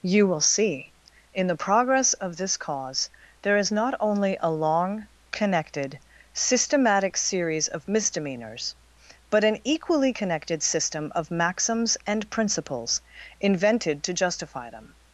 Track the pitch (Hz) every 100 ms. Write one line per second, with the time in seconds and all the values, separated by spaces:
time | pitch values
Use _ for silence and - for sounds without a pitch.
0 | 185 208 196 160 - - 214 139 - _
1 | - - _ 190 185 165 - 214 254 262
2 | 262 - 190 165 190 - - 139 131 135
3 | - - - _ 202 208 196 214 247 269
4 | 214 202 196 190 170 160 156 160 185 214
5 | 214 _ _ - 208 175 156 147 139 143
6 | _ - - - - 247 - 285 240 196
7 | 196 - - 190 170 156 151 165 - 220
8 | 208 170 147 127 113 113 - - _ _
9 | - - _ 214 214 214 247 311 - 320
10 | 269 - 190 160 - 160 - 160 - 156
11 | 151 175 156 170 170 185 - 226 226 -
12 | - 214 214 - 214 - - 127 117 -
13 | - - - - 202 190 208 233 170 143
14 | 165 180 180 - 156 135 120 113 110 -
15 | _